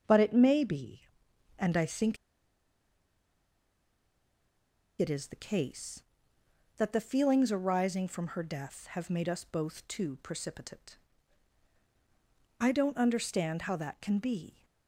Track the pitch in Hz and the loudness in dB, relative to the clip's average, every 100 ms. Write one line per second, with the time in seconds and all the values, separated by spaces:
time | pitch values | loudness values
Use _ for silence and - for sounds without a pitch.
0 | - 214 208 220 262 294 240 147 120 104 | 6 6 8 8 6 6 0 -4 -8 -16
1 | - _ _ _ _ - 190 170 160 - | -20 _ _ _ _ -2 0 0 -2 0
2 | 220 - _ _ _ _ _ _ _ _ | -2 -2 _ _ _ _ _ _ _ _
3 | _ _ _ _ _ _ _ _ _ _ | _ _ _ _ _ _ _ _ _ _
4 | _ _ _ _ _ _ _ _ _ - | _ _ _ _ _ _ _ _ _ -4
5 | 165 143 - - - 202 131 - - - | -2 -2 -6 -16 -4 -2 -2 -6 -14 -14
6 | _ _ _ _ _ _ _ - 214 226 | _ _ _ _ _ _ _ -4 -2 0
7 | - 262 285 269 247 196 185 185 185 185 | -2 2 4 4 4 2 2 2 2 -2
8 | 185 - 170 - 165 147 139 - - 180 | -4 -4 -6 -6 -6 -8 -10 -14 -10 -10
9 | 170 175 170 170 - 165 156 - - - | -4 -2 -2 -4 -4 -4 -4 -8 -12 -6
10 | 170 131 - 170 170 - 127 - - - | -4 -6 -10 -8 -8 -10 -16 -16 -20 -20
11 | _ _ _ _ _ _ _ _ _ _ | _ _ _ _ _ _ _ _ _ _
12 | _ _ _ _ _ _ 240 277 285 277 | _ _ _ _ _ _ 2 4 0 2
13 | 240 233 - 196 160 165 208 175 147 - | 2 2 -2 -2 0 -2 -4 -4 -4 -6
14 | - 202 254 214 - _ _ _ | -2 0 0 -4 -8 _ _ _